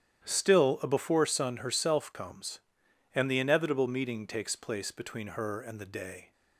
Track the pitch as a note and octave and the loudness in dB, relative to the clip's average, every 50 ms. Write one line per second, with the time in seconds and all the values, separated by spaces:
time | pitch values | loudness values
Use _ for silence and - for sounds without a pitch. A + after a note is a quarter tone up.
0 | _ _ _ _ _ - - - - - G3 F3+ C#3+ C3 D3+ - - C3 C#3 C3+ | _ _ _ _ _ -4 -4 0 6 8 8 8 8 6 2 0 0 0 0 0
1 | - - E3 D#3+ D3+ - - - C#3+ B2+ B2 A2+ A2 B2+ - - - E3 D#3 D3 | 2 2 2 2 4 2 2 -2 -2 -2 -4 -6 -6 -4 -4 0 2 2 2 2
2 | - - - - G2 F2+ - F#2+ - - - - _ _ _ _ _ _ _ _ | 0 -4 -12 -12 -12 -12 -12 -12 -12 -12 -12 -14 _ _ _ _ _ _ _ _
3 | _ _ _ C3+ C3 C3+ C3 C3 C3 C#3 D3+ D#3+ E3 D#3 C#3+ C3 C3 B2 B2 C3 | _ _ _ 0 2 2 2 0 4 4 4 4 4 0 2 2 2 0 0 -2
4 | C3+ B2 A#2+ A2 G#2+ - - A2+ G2+ - - - - - A2+ G2+ G2 - - - | -4 -4 -4 -6 -8 -6 -6 -6 -4 -6 -8 -8 -6 -6 -6 -4 -6 -8 -10 -10
5 | A#2 - - A2+ G#2+ G#2 - - A2 G#2+ G2+ G#2+ B2+ A#2 A2 G#2 G2+ F#2 G2 G#2 | -12 -10 -8 -10 -10 -8 -6 -6 -4 -4 -4 -6 -8 -10 -12 -12 -12 -10 -8 -10
6 | F#2+ F#2 F#2 F2+ - _ _ _ _ _ _ | -8 -8 -12 -14 -18 _ _ _ _ _ _